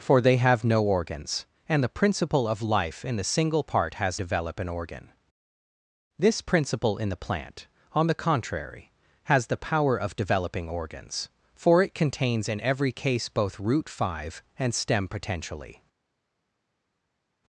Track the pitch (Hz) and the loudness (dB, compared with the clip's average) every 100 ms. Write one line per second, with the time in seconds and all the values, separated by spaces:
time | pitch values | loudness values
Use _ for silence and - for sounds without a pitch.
0 | - 135 120 127 127 123 117 113 104 92 | 6 6 6 6 4 4 4 4 4 2
1 | 80 76 73 - - _ - 151 123 - | 0 -8 -8 -10 -10 _ -2 0 0 2
2 | 202 190 160 147 110 104 113 104 82 - | 0 2 0 0 0 -2 2 2 0 -6
3 | 135 113 - - 160 151 - 113 82 - | -6 -4 -2 0 0 0 0 0 0 -2
4 | 98 - 90 92 82 - 90 87 82 65 | -2 -2 -2 -2 -2 -4 -4 -4 -6 -10
5 | 64 _ _ _ _ _ _ _ _ _ | -16 _ _ _ _ _ _ _ _ _
6 | _ - 196 - - 175 143 120 117 104 | _ 0 2 2 0 0 2 0 0 0
7 | 107 90 - 82 64 - - _ _ 151 | -4 -4 -4 -6 -6 -16 -20 _ _ 0
8 | 165 156 170 139 - 82 69 60 - _ | 0 0 2 0 0 -6 -8 -14 -20 _
9 | _ _ - 139 - 123 - 156 143 117 | _ _ 2 2 4 -4 0 2 2 0
10 | 98 - 101 98 87 95 82 85 80 67 | -2 -4 0 0 0 -4 -4 -6 -6 -12
11 | 53 - - _ _ _ 175 170 190 - | -10 -10 -10 _ _ _ 4 6 4 0
12 | 151 - 131 117 107 104 120 131 139 - | -2 0 0 0 -2 -2 -2 0 -2 -2
13 | 139 123 - 117 101 - 98 147 - - | -2 -2 -2 -2 -2 -2 0 0 -2 -4
14 | 104 80 76 - _ - 131 - - 110 | -4 -2 -8 -10 _ -4 -2 -2 0 0
15 | 95 110 - 87 - 78 60 55 _ _ | 0 -6 -6 -6 -6 -10 -12 -18 _ _
16 | _ _ _ _ _ _ _ _ _ _ | _ _ _ _ _ _ _ _ _ _
17 | _ _ _ _ _ | _ _ _ _ _